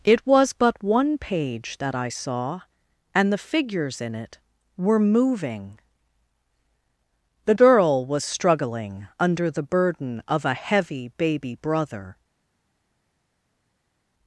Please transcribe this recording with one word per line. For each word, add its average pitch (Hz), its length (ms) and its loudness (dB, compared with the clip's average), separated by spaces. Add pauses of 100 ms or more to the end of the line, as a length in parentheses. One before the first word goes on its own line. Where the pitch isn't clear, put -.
It 226 220 4
was 269 280 4
but 233 300 0
one 269 360 0
page 135 580 -6
that 135 160 -4
I 123 160 -4
saw, 127 520 -6 (520)
and 196 180 4
the 202 60 0
figures 202 640 -4
in 113 140 -8
it 113 240 -12 (360)
were 202 220 0
moving. 208 800 0 (1700)
The 214 80 4
girl 196 560 6
was 143 160 -2
struggling 117 880 -2 (100)
under 175 320 0
the 151 120 -6
burden 151 680 -2
of 151 160 -2
a 131 100 0
heavy 151 600 -2
baby 147 400 -2
brother. 139 640 -6 (2000)